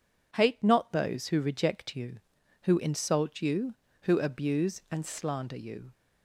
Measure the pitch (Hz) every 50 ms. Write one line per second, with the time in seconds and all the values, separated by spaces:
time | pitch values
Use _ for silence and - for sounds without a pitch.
0 | _ _ _ _ _ _ - - 214 247 247 _ - 208 233 233 - _ - 156
1 | - 110 120 127 - - 170 156 135 143 139 - - 156 - - - - - 135
2 | 120 120 123 113 _ _ _ _ _ _ _ _ _ 185 180 - - 151 147 -
3 | - - 160 151 156 151 _ - 165 147 147 190 247 262 220 _ _ _ _ _
4 | - - 175 - 151 147 131 - 143 143 143 147 165 190 185 - _ _ 160 160
5 | 156 - - - - 156 143 135 131 123 131 123 113 113 113 113 120 127 - _
6 | _ _ _ _